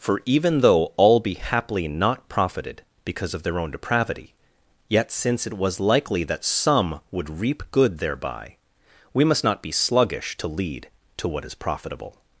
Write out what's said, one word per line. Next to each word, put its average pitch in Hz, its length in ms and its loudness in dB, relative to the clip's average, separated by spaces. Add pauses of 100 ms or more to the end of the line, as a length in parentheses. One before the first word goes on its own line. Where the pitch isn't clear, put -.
For 104 240 0
even 156 360 2
though 90 360 4
all 107 220 8
be 98 160 -2
haply 101 520 -4
not 95 400 -2
profited 78 540 -2 (240)
because - 300 -6
of 82 80 -8
their 87 160 -2
own 82 100 -4
depravity, - 640 -4 (560)
yet 107 220 2
since 120 340 -2
it 107 80 -6
was 95 260 -2
likely 101 440 2
that 78 200 -6
some 98 580 0 (100)
would 78 280 -6
reap 127 300 -4
good 113 300 2
thereby, 65 560 -6 (580)
we 131 100 4
must 156 200 2
not 107 180 0
be 80 100 -8
sluggish 110 640 0
to - 100 -8
lead 80 420 -6 (280)
to - 100 -4
what 73 180 -4
is 64 80 -14
profitable. 71 640 -8 (240)